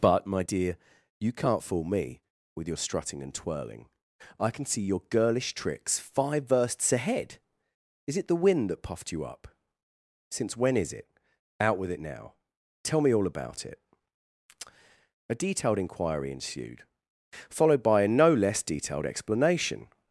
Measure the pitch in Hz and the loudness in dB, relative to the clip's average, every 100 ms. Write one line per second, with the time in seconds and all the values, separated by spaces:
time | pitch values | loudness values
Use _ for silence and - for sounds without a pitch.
0 | 104 92 98 95 90 95 90 87 _ _ | 6 4 2 -4 -2 -2 -2 -4 _ _
1 | _ _ 107 - 139 107 - 90 80 101 | _ _ -6 -2 0 0 -2 -4 -2 -2
2 | 65 62 _ _ _ - 82 80 - 87 | -4 -10 _ _ _ -10 -8 -6 -4 -4
3 | - 71 69 - 92 76 57 57 58 _ | -6 -10 -10 -8 -6 -6 -8 -14 -20 _
4 | _ _ - - 110 - 139 - 98 92 | _ _ -20 -4 -4 -4 -6 -4 0 -2
5 | _ 117 113 117 - - 90 71 - - | _ 2 4 2 -4 -6 -6 -6 -4 -4
6 | - - 143 151 131 127 123 - - 123 | -2 -2 0 -2 2 2 2 0 0 0
7 | 143 254 117 - _ _ _ _ _ _ | 0 -4 -6 -14 _ _ _ _ _ _
8 | - 165 - 170 190 170 101 80 - 90 | -6 -6 0 4 4 4 0 -4 -8 -10
9 | - 82 65 64 - _ _ _ _ _ | -8 -8 -8 -12 -20 _ _ _ _ _
10 | _ _ _ - 110 117 127 123 82 53 | _ _ _ -6 -6 0 2 2 -2 -8
11 | - _ _ _ _ _ 107 95 92 87 | -16 _ _ _ _ _ 0 0 -4 -6
12 | 78 60 - _ _ _ _ _ - 156 | -8 -12 -16 _ _ _ _ _ -2 2
13 | 143 113 90 73 60 60 - - _ _ | 4 4 2 -4 -10 -10 -12 -14 _ _
14 | _ _ _ _ _ - - _ _ _ | _ _ _ _ _ -20 -20 _ _ _
15 | _ _ - 120 190 190 123 101 90 - | _ _ -8 -4 -2 0 2 0 -2 -4
16 | 85 76 69 67 - - 57 60 - _ | -2 -2 -4 -8 -10 -10 -12 -14 -20 _
17 | _ _ _ - - - 160 143 113 104 | _ _ _ -20 -14 4 6 6 6 6
18 | 101 120 165 139 98 110 - 76 - 71 | 6 6 6 6 2 0 -4 -6 -4 -4
19 | 73 - - 110 151 175 - 52 58 _ | -4 -6 -4 2 2 2 -2 -6 -12 _
20 | _ | _